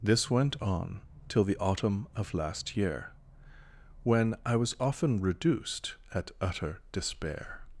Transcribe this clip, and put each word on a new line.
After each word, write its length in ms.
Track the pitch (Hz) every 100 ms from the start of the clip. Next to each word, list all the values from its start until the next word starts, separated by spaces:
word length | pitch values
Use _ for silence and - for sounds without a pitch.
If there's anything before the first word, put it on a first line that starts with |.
This 280 | 104 113 -
went 280 | 123 139 -
on 400 | 98 87 87 95 - - -
till 160 | 113
the 140 | 98 -
autumn 500 | 95 95 110 101 117
of 180 | - 101
last 420 | 85 78 - -
year, 360 | - 95 69 - - - - - - - - - -
when 320 | 120 113 113 113
I 100 | 120
was 200 | 117 120 -
often 420 | 131 - 160 107
reduced 760 | 92 87 165 135 - - - - -
at 180 | 95 - -
utter 400 | 92 - 80 95 -
despair. 720 | 95 - - 78 73 - - - -